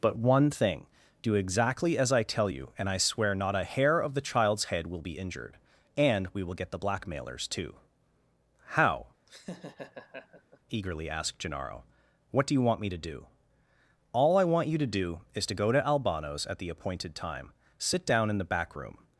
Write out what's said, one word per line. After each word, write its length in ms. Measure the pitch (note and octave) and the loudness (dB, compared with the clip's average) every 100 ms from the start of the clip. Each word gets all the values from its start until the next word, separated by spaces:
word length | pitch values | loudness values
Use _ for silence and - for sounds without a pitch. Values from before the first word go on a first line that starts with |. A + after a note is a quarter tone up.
"But 160 | A2 - | 2 4
one 320 | A#2+ C3+ D3 | 6 6 6
thing 380 | - G#2+ D2 - _ _ _ | 4 0 0 -10 _ _ _
do 140 | A#2 | 2
exactly 640 | G#2 F#2 F#2 A#2 C3 F3 C#3 | 2 2 2 2 2 0 2
as 120 | B2+ | 4
I 120 | B2+ | 4
tell 260 | A2 - G#2 | 2 0 0
you, 240 | C2+ C2 - | 0 -10 -4
and 120 | G2 | -2
I 80 | F#2+ | 0
swear 380 | - - G#2 | 0 2 0
not 180 | G2 G2 | 2 0
a 120 | G2 | 0
hair 340 | F2+ - C#3 E3 | -2 2 2 2
of 140 | D3 | 0
the 80 | C3+ | -4
child's 440 | - B2 G#2+ G#2+ | -2 2 2 2
head 220 | - F2 E2 | -2 -4 -4
will 140 | F2 | -8
be 180 | D#2 D2+ | -8 -8
injured 380 | F#2+ C2+ G#1+ - _ _ _ - | -8 -8 -12 -16 _ _ _ 0
and 320 | D3 G#2 F#2 | 2 2 -2
we 140 | G2+ | -6
will 100 | F2+ | -6
get 180 | F2+ F2+ | -6 -8
the 80 | F2+ | -4
blackmailers, 720 | G2 F#2+ - D2 A#1+ B1 - | -4 -4 -6 -8 -10 -10 -8
too." 260 | - C#2+ - _ _ _ _ _ _ _ _ - | -6 -8 -12 _ _ _ _ _ _ _ _ -4
"How?" 400 | - C#3 C2+ - _ _ - - - C#3+ - B2+ - - C3 - D3 _ _ _ | 2 2 2 -8 _ _ -18 -16 -14 -16 -16 -18 -18 -18 -18 -18 -20 _ _ _
eagerly 400 | A#2 F#2+ D#2+ D#2 | -4 -4 -6 -4
asked 300 | D#2 D#2+ - | -4 -6 -6
Gennaro. 460 | E2+ C#2 B1+ - - _ _ _ _ | -6 -6 -8 -10 -18 _ _ _ _
"What 160 | B2+ C#3 | 0 2
do 60 | |
you 60 | C#3+ | 2
want 200 | A#2+ A2 | 2 2
me 80 | G2+ | -2
to 100 | F2+ | -6
do?" 300 | E2 C#2 - _ _ _ _ _ _ _ _ | -8 -12 -16 _ _ _ _ _ _ _ _
"All 260 | A#2+ D3 F#3+ | 2 4 4
I 60 | |
want 240 | F3 E3 D3+ | 4 2 2
you 120 | D#3 | 0
to 80 | C3+ | 0
do 340 | G2 F2+ E2 - | 0 -2 -4 -8
is 120 | G#2 - | -8 -4
to 80 | |
go 180 | G2 G#2 | 0 2
to 140 | C3+ C#3 | 4 2
Albano's 600 | D3 G#2+ D#2+ D2 D2 - | 2 0 -2 -4 -6 -6
at 140 | G2 | -6
the 100 | F2 | -8
appointed 440 | D#2+ G2 F2+ E2+ | -6 -6 -6 -8
time. 380 | D#2 E2+ C#2 C2+ _ _ _ | -8 -8 -8 -12 _ _ _
Sit 280 | - F3+ - | -4 -2 2
down 240 | A2+ G#2+ | 2 2
in 80 | G#2 | 0
the 120 | F2 | 0
back 280 | F2 E2+ | -2 -4
room. 320 | D2+ A#1 - _ | -8 -14 -16 _